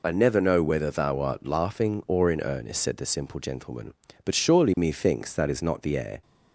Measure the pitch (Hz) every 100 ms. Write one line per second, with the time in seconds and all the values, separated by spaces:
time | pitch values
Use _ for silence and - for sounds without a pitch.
0 | 85 90 120 107 95 90 78 80 76 73
1 | 71 69 69 60 67 78 90 - 110 104
2 | - 90 87 80 - 67 57 - - 60
3 | 69 - 69 71 67 65 - 60 53 -
4 | - - - - - 175 135 90 82 76
5 | 98 67 - - 73 69 82 - 78 71
6 | 53 50 _ _ _